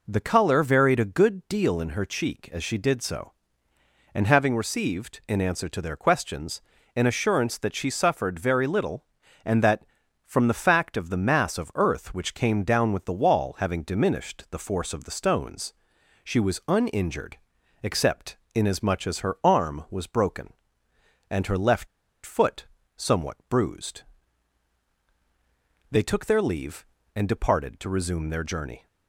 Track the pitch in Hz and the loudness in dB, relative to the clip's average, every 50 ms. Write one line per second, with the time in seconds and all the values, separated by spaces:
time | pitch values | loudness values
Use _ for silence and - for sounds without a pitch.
0 | _ - 101 107 _ - - 226 214 175 131 147 160 123 135 131 135 135 131 117 | _ -2 -2 -2 _ 4 4 4 6 6 4 4 4 4 4 6 6 6 4 2
1 | 113 98 90 - 196 233 196 185 _ _ 196 214 190 127 90 82 82 82 80 104 | 0 0 4 4 4 4 2 -4 _ _ -4 0 2 2 2 0 -2 -4 -2 -4
2 | 98 - - - 175 123 - _ - - - 85 - - 120 104 - 135 135 117 | -4 -4 -4 -4 -4 -4 -4 _ -14 -10 -8 -8 -4 -4 -4 -2 0 -2 -2 -2
3 | - - 80 58 50 - _ _ _ _ _ _ _ _ _ _ _ _ _ _ | -4 -8 -8 -8 -10 -14 _ _ _ _ _ _ _ _ _ _ _ _ _ _
4 | _ _ _ - 104 104 147 143 135 135 120 113 110 - - 233 220 135 90 90 | _ _ _ -2 4 6 4 6 6 4 0 0 -2 -2 -4 -2 -2 -2 -2 -4
5 | 117 - - - _ - 107 98 92 92 90 - - 82 - - 80 80 76 - | -6 -10 -18 -20 _ -2 0 0 0 0 -2 -4 -6 -6 -6 -6 -6 -6 -8 0
6 | - 165 180 - - - - 71 76 85 - - _ _ _ _ _ _ _ 123 | 2 2 2 2 -2 -10 -8 -8 -8 -10 -10 -12 _ _ _ _ _ _ _ 2
7 | 120 123 - - - 214 202 147 120 117 - - - 104 - - - 135 - - | 2 2 2 0 0 2 2 2 0 0 -2 -4 -6 -6 -4 -4 -6 -4 -2 0
8 | - 175 160 - 104 92 90 82 87 127 131 127 131 139 180 214 - 78 80 - | 0 0 0 0 -4 -4 -4 -2 0 0 2 2 0 0 -2 -2 -2 -4 -8 -10
9 | _ _ _ _ _ _ _ _ _ - 113 113 107 107 107 - - _ _ _ | _ _ _ _ _ _ _ _ _ 2 2 4 6 4 4 2 -4 _ _ _
10 | _ _ _ _ _ _ - 127 120 120 117 - - 190 170 170 165 - - 110 | _ _ _ _ _ _ 0 2 2 2 0 2 2 4 4 4 2 -2 -6 -6
11 | 85 82 95 90 95 120 151 151 110 87 - - 80 - _ - 202 185 92 - | -4 -2 -2 0 2 2 2 2 0 -2 -4 -8 -10 -6 _ 0 0 0 0 -2
12 | - - - 92 87 - - - 123 117 110 104 92 98 117 117 117 110 101 92 | -6 -10 -8 -8 -8 -8 -4 -2 0 2 2 2 2 2 2 2 2 2 0 -2
13 | _ - 90 95 135 185 156 87 67 - - - 98 87 87 85 78 - 92 101 | _ -6 -4 0 2 2 2 2 0 -4 -6 -4 -4 -2 -2 -4 -4 -4 -2 0
14 | 156 196 127 67 - - - - - _ - 82 - - 101 87 82 - - 76 | 2 0 0 -2 -6 -12 -16 -16 -14 _ -12 -12 -6 -4 -4 -4 -2 -4 -8 -10
15 | 71 - - - - 190 175 101 69 - - - - - _ _ _ _ _ _ | -10 -10 -12 -4 -2 0 0 0 -4 -8 -12 -12 -14 -14 _ _ _ _ _ _
16 | _ _ _ _ _ - - 123 101 95 87 - _ - 175 220 247 233 - 104 | _ _ _ _ _ -2 0 2 2 2 -2 -2 _ 0 0 2 2 0 0 -2
17 | 92 82 - 73 - - - _ _ _ _ _ _ _ _ _ - 107 - - | -2 -2 -4 -8 -12 -12 -16 _ _ _ _ _ _ _ _ _ -8 -4 -2 2
18 | - 110 - _ _ - - _ _ _ _ 113 107 101 95 - - 101 95 - | 2 2 2 _ _ -18 -18 _ _ _ _ 2 2 2 2 2 2 0 0 0
19 | - 95 85 - - 95 - _ - 180 190 135 85 78 71 73 - - 95 95 | -2 -6 -4 -2 -4 -4 -4 _ 4 4 4 4 2 -2 -6 -10 -12 -8 -8 -8
20 | 85 - - 120 104 87 _ - - - - _ _ _ _ _ _ _ _ _ | -8 -2 0 0 0 0 _ -8 -14 -14 -18 _ _ _ _ _ _ _ _ _
21 | _ _ _ _ _ _ - 98 92 - 101 92 98 117 117 - - _ _ _ | _ _ _ _ _ _ -2 -2 0 0 -2 0 2 2 2 2 -2 _ _ _
22 | _ _ _ _ - - - - 208 - - - - _ _ _ _ _ _ - | _ _ _ _ -20 -8 2 2 2 2 2 -6 -20 _ _ _ _ _ _ -10
23 | - - 117 90 76 67 - _ _ _ - 131 104 - - - - - - - | 0 0 0 0 0 -6 -10 _ _ _ 0 2 2 0 -4 -10 -14 -14 -14 -16
24 | - - - _ _ _ _ _ _ _ _ _ _ _ _ _ _ _ _ _ | -20 -20 -20 _ _ _ _ _ _ _ _ _ _ _ _ _ _ _ _ _
25 | _ _ _ _ _ _ _ _ _ _ _ _ _ _ _ _ _ _ - 107 | _ _ _ _ _ _ _ _ _ _ _ _ _ _ _ _ _ _ 0 0
26 | 101 - - 202 - - 220 220 202 127 87 73 65 71 - - _ _ _ _ | 2 2 -2 -2 0 2 2 2 2 0 -2 -4 -6 -10 -12 -14 _ _ _ _
27 | _ _ _ 104 104 95 113 - - - 107 82 69 65 - _ - 95 95 95 | _ _ _ -4 -2 -2 0 -2 2 2 2 2 0 -6 -12 _ -8 -2 -2 -2
28 | 87 85 90 82 78 78 80 80 82 78 92 80 76 64 58 - _ _ _ _ | -2 -2 -2 -4 -4 -4 -4 -4 -4 -4 -6 -6 -6 -8 -12 -16 _ _ _ _
29 | _ | _